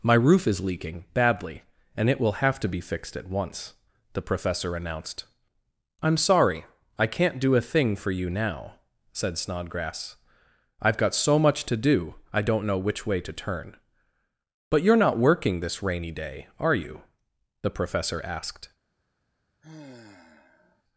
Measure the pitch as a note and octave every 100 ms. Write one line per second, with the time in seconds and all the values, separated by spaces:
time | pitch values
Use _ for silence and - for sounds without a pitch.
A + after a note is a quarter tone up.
0 | A#2 A#2 B2+ F#3 - F#2 F#2+ F2 D#2+ E2+
1 | - B2 A#2+ G2 F2 D2+ _ _ _ -
2 | A2 C#3 A2+ - C3+ - G2 F2 - E2+
3 | - - F#2 F#2+ F#2 - - _ _ _
4 | _ - - F#2 G2 F2+ F2+ E2+ E2+ D#2+
5 | - - - _ _ _ _ _ _ _
6 | D#3+ D#3+ - F3+ A2+ D#2+ - _ _ -
7 | A2+ - F3+ B2+ C3+ B2+ - D#3+ B2 G2
8 | G2+ F#2 F2+ F#2 A2 C#2+ G1+ - _ _
9 | _ - G2+ E2 - F2+ E2+ F2 D#2+ -
10 | - - _ _ _ _ _ _ A2 G#2+
11 | G#2+ - - D3 D#3 C#3+ - A#2 C3 A#2+
12 | E2 - _ G#2 G#2 A2 G#2+ F#2+ F#2+ -
13 | A2+ F#2+ - - - F2 - - _ _
14 | _ _ _ _ _ _ _ D3+ F#3 A3+
15 | F3 A2+ B2+ E3+ A#2 F2+ E2+ - G2 F2
16 | E2 D#2+ D2+ C#2 - _ D#3+ B2+ D2 D2+
17 | - _ _ _ _ _ G2+ - F2+ F2
18 | - E2+ F2+ E2 - - - _ _ _
19 | _ _ _ _ _ _ D#3 D#3+ C#3 B2
20 | A2 G2 E2 _ _ _ F2+ _ _